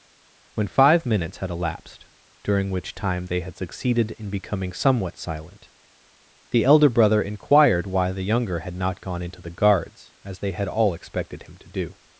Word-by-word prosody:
When 105 Hz, -1 st, -1 dB
five 140 Hz, -, +5 dB
minutes 105 Hz, -9 st, -1 dB
had 95 Hz, -, -5 dB
elapsed, 85 Hz, -1 st, -6 dB, 0.4 s
during 100 Hz, -1 st, 0 dB
which 90 Hz, -1 st, -5 dB
time 90 Hz, -3 st, -3 dB
they 90 Hz, 0 st, -2 dB
had 90 Hz, 0 st, -11 dB
succeeded 115 Hz, +4 st, -1 dB
in 105 Hz, -3 st, -10 dB
becoming 95 Hz, -1 st, -5 dB
somewhat 115 Hz, -5 st, +1 dB
silent, 80 Hz, +4 st, -9 dB, 0.8 s
the 115 Hz, -2 st, +3 dB
elder 150 Hz, +1 st, +8 dB
brother 110 Hz, -3 st, +4 dB
inquired 105 Hz, -1 st, +4 dB
why 95 Hz, -1 st, 0 dB
the 95 Hz, 0 st, -5 dB
younger 105 Hz, -3 st, 0 dB
had 90 Hz, +2 st, -9 dB
not 95 Hz, 0 st, -3 dB
gone 90 Hz, -2 st, -6 dB
into 90 Hz, +1 st, -9 dB
the 85 Hz, -, -10 dB
guards, 100 Hz, +1 st, +1 dB
as 95 Hz, -1 st, -10 dB
they 100 Hz, -, -3 dB
had 100 Hz, +2 st, -4 dB
all 105 Hz, 0 st, +1 dB
expected 85 Hz, -, -7 dB
him -, -, -19 dB
to -, -, -22 dB
do. -, -, -5 dB
95 Hz, 175 wpm, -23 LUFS, 90-110 Hz, 0.8 s, elder